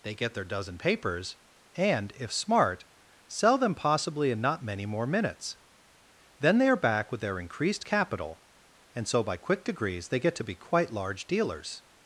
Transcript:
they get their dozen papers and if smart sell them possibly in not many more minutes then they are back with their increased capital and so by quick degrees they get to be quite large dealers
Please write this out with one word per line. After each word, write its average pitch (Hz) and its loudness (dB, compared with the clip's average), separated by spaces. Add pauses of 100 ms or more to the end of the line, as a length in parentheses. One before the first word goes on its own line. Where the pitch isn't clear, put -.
they 107 -8
get 117 -2
their 98 -4
dozen 92 -6
papers 92 -2 (360)
and 151 0
if 123 -6
smart 151 2 (420)
sell 240 4
them 240 2
possibly 147 0
in 110 0
not 139 0
many 101 -6
more 107 -2
minutes 165 -2 (800)
then 165 6
they 262 6
are 262 6
back 107 2
with 120 -4
their 98 -2
increased 147 -2
capital 92 -2 (540)
and 113 -4
so 120 2
by 98 -2
quick 196 -2
degrees 98 -4
they 131 0
get 170 2
to - -8
be 95 -6
quite 170 0
large 98 -6
dealers 135 -4 (220)